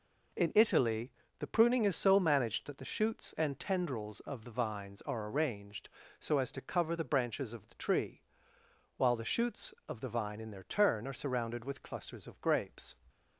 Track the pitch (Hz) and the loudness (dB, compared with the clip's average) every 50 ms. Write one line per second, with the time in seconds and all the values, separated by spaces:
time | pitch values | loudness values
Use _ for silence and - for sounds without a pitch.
0 | _ _ _ _ _ _ _ - 175 160 - 208 226 - 196 156 123 117 110 110 | _ _ _ _ _ _ _ 0 0 4 6 6 6 6 6 4 4 4 2 0
1 | 120 - _ _ _ _ _ _ 156 - - - 226 240 247 254 220 202 175 - | -4 -6 _ _ _ _ _ _ -10 -2 4 6 6 6 6 2 2 0 0 2
2 | - 196 190 202 185 160 147 139 127 113 - - _ - - - 139 - - - | 4 6 6 6 6 4 4 4 2 0 -2 -6 _ -10 -10 -10 -10 -8 -2 0
3 | 214 220 - - - - - - 160 147 139 _ - - 190 185 180 151 131 110 | 0 0 0 -6 -12 -10 -2 -2 0 0 -2 _ -2 0 0 0 2 0 -2 -4
4 | 107 107 107 - - 156 143 117 110 120 110 123 117 110 107 101 98 98 101 101 | -4 -6 -8 -10 -8 -8 -8 -8 -8 -6 -2 0 0 0 -2 -6 -6 -8 -12 -8
5 | - - 131 113 107 107 113 147 160 135 110 101 101 101 98 - - - _ - | -6 -4 -4 -2 -4 -2 0 0 0 0 -2 -6 -10 -12 -14 -14 -14 -16 _ -20
6 | - - - _ - - 156 139 131 - - 135 - - - 180 165 156 170 - | -20 -20 -20 _ -2 2 2 2 2 0 -4 -8 -10 -2 0 0 0 0 -2 -4
7 | 143 123 151 135 123 120 - - 135 107 117 113 - _ - - - - 190 151 | 0 2 2 2 2 0 -2 -4 -4 -4 -6 -10 -12 _ -14 -8 -2 0 0 0
8 | 113 92 - _ _ _ _ _ _ _ _ _ _ _ _ _ _ _ _ - | 0 -2 -10 _ _ _ _ _ _ _ _ _ _ _ _ _ _ _ _ 2
9 | 139 123 123 113 113 - - - 240 240 - - - - - _ _ - 131 113 | 2 2 2 2 -2 -2 0 0 0 -2 -2 -8 -12 -12 -12 _ _ -10 -8 -6
10 | 120 117 104 120 107 104 104 107 113 110 104 95 95 _ - - 208 175 120 107 | -6 -2 -2 -2 -2 -2 -4 -6 -8 -8 -8 -10 -10 _ 2 4 4 4 4 0
11 | 113 135 131 - - 139 127 123 117 113 117 120 113 135 135 - - - 135 110 | -4 -6 -8 -6 -4 -2 0 0 -2 -2 -4 -6 -6 -6 -8 -8 -8 -8 -8 -8
12 | - - - 107 - 131 113 _ - 160 156 131 101 95 _ - - - - _ | -8 -8 -12 -10 -10 -12 -14 _ 0 2 2 2 0 -4 _ -12 -12 -12 -12 _
13 | _ - _ _ _ _ _ | _ -20 _ _ _ _ _